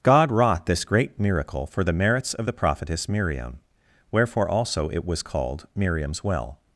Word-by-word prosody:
God 140 +2 +8
wrought 110 -7 +3
this 90 0 +1
great 110 +7 +1
miracle 90 -9 -1
for 95 - -2
the 90 - +1
merits 115 +9 +2
of 115 - -6
the - - -1
prophetess 80 0 -2
Miriam, 75 -13 -3 0.5
wherefore 115 -2 +2
also 100 -8 0
it 85 0 -4
was 85 -2 -2
called 70 +6 -5
"Miriam's 80 -5 -2
Well." 75 -9 -3
90 Hz, 170 wpm, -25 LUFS, 80-115 Hz, 0.5 s, God